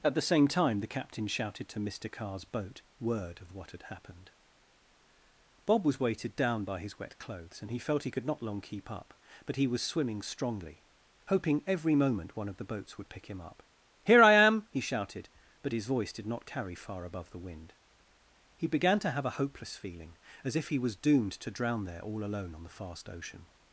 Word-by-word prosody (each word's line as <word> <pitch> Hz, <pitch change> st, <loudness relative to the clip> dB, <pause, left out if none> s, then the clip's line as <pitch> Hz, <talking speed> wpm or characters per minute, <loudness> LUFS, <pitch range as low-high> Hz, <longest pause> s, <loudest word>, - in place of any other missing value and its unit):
At 150 Hz, -, +3 dB
the 155 Hz, -, +2 dB
same 150 Hz, -5 st, +6 dB
time 145 Hz, -, +2 dB
the 110 Hz, -, -5 dB
captain 120 Hz, -4 st, -6 dB
shouted 105 Hz, +1 st, -4 dB
to 110 Hz, -, -8 dB
Mister 105 Hz, +1 st, -6 dB
Carr's 100 Hz, -4 st, -9 dB
boat 100 Hz, 0 st, -8 dB, 0.2 s
word 105 Hz, -7 st, -4 dB
of 90 Hz, -2 st, -20 dB
what 95 Hz, -2 st, -14 dB
had -, -, -16 dB
happened. 90 Hz, +1 st, -16 dB, 1.4 s
Bob 210 Hz, -5 st, +4 dB
was 140 Hz, -3 st, +2 dB
weighted 115 Hz, -5 st, -2 dB
down 120 Hz, -7 st, +1 dB
by 95 Hz, -1 st, -6 dB
his 105 Hz, -1 st, -11 dB
wet -, -, -12 dB
clothes 85 Hz, -3 st, -12 dB
and 105 Hz, -, -11 dB
he 120 Hz, +1 st, -5 dB
felt 150 Hz, +3 st, -1 dB
he 130 Hz, -, -3 dB
could 130 Hz, -, -5 dB
not 155 Hz, -5 st, -3 dB
long 105 Hz, -3 st, -6 dB
keep 100 Hz, +1 st, -12 dB
up, -, -, -12 dB, 0.3 s
but -, -, -6 dB
he 135 Hz, 0 st, +3 dB
was 120 Hz, -1 st, -1 dB
swimming 120 Hz, -, -1 dB
strongly, 100 Hz, -, -6 dB, 0.4 s
hoping 170 Hz, -6 st, +2 dB
every 165 Hz, -5 st, +2 dB
moment 135 Hz, -9 st, +1 dB
one 105 Hz, -2 st, -5 dB
of 100 Hz, -, -9 dB
the -, -, -9 dB
boats -, -, -9 dB
would -, -, -13 dB
pick -, -, -16 dB
him 95 Hz, -3 st, -11 dB
up. 80 Hz, -, -17 dB, 0.4 s
"Here 235 Hz, +2 st, +11 dB
I 215 Hz, -, +13 dB
am!" 215 Hz, +1 st, +8 dB
he 135 Hz, -, -2 dB
shouted, 100 Hz, -4 st, -5 dB, 0.3 s
but -, -, -3 dB
his 115 Hz, -1 st, -3 dB
voice 125 Hz, -6 st, -1 dB
did 110 Hz, -2 st, -11 dB
not 115 Hz, +1 st, -6 dB
carry 90 Hz, -2 st, -7 dB
far 90 Hz, 0 st, -10 dB
above 90 Hz, -1 st, -11 dB
the 90 Hz, 0 st, -13 dB
wind. 80 Hz, -3 st, -14 dB, 0.8 s
He 165 Hz, -, -3 dB
began 180 Hz, +6 st, +4 dB
to -, -, 0 dB
have 145 Hz, 0 st, -3 dB
a 125 Hz, -, -3 dB
hopeless 140 Hz, 0 st, -4 dB
feeling, 85 Hz, -3 st, -13 dB, 0.3 s
as 130 Hz, -, -3 dB
if 160 Hz, -, -1 dB
he 145 Hz, -, 0 dB
was 125 Hz, -4 st, -2 dB
doomed 125 Hz, -4 st, +3 dB
to -, -, -8 dB
drown 120 Hz, -3 st, -2 dB
there 85 Hz, -2 st, -10 dB
all 110 Hz, +1 st, -7 dB
alone 100 Hz, -5 st, -6 dB
on 80 Hz, -, -15 dB
the 85 Hz, -, -17 dB
fast 90 Hz, -5 st, -11 dB
ocean. -, -, -12 dB
110 Hz, 215 wpm, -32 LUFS, 95-140 Hz, 1.4 s, I